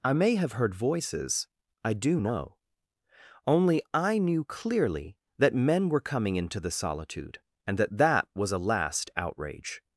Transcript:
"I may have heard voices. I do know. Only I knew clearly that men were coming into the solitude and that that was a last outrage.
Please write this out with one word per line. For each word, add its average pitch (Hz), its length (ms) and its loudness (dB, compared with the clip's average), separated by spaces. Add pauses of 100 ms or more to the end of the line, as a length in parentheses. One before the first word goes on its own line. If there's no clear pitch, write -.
"I 135 100 2
may 196 220 4
have 170 180 0
heard 113 200 0
voices. 104 720 -2 (360)
I 113 100 0
do 135 260 0
know. 101 380 -2 (880)
Only 165 360 4 (100)
I 190 260 0
knew 170 260 2
clearly 107 760 -2 (220)
that 147 160 6
men 156 340 2
were 151 120 2
coming 107 360 -2
into 87 240 -4
the 85 100 -4
solitude 76 680 -6 (280)
and 101 120 -2
that 104 200 0
that 143 360 2
was 95 180 -2
a 95 60 -2
last 90 580 -2
outrage. - 680 -8 (140)